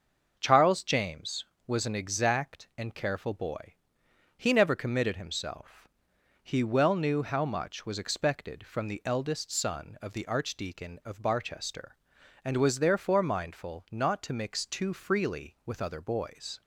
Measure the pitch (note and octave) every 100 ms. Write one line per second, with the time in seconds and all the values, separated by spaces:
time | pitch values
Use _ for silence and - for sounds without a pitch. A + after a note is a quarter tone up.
0 | _ _ _ _ - C3+ E3 F#3 - C3+
1 | F#2+ D#2 - - - _ - A#2 A#2 G#2
2 | F#2+ G2 A#2 B2 D3 - - - A2+ -
3 | G2+ G2 A#2+ G2+ F2+ - - _ _ _
4 | _ _ _ _ A#3+ A#3+ F#3 C3+ A#2 B2
5 | A#2 F#2 F2 - D2+ - - - - _
6 | _ _ _ _ - C3 A2+ B2+ D3+ F#3+
7 | D3+ D3 C#3 C#3 D3+ G2 C2+ - - G#2
8 | - - D3 C#3+ - - - - G#2+ G#2
9 | - B2+ C#3+ D#3 - - A2 D2+ - A2
10 | G#2+ G#2+ - A#2+ - - F#2+ - F2+ E2+
11 | A2+ G2+ G#2+ A#2 - - - - - _
12 | _ _ - - C3 B2+ C#3 B2+ D#3 G3
13 | - G3 F3 G2 E2+ - F2+ E2 - A2+
14 | C3+ G3+ - A#2+ G#2+ - - - F#3+ F#3
15 | - G3+ D#3 D#2 D2 _ - - F2 D#2
16 | F2 A#2 E2 - - -